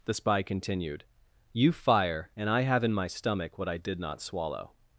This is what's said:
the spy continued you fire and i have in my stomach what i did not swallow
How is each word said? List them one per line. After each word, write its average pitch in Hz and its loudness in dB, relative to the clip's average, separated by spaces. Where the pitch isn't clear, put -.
the 110 0
spy 104 2
continued 92 -4
you 131 4
fire 92 2
and 107 -2
i 120 2
have 127 2
in 110 2
my 92 0
stomach 95 -4
what 92 -4
i 87 -2
did 87 -4
not 76 -6
swallow 76 -6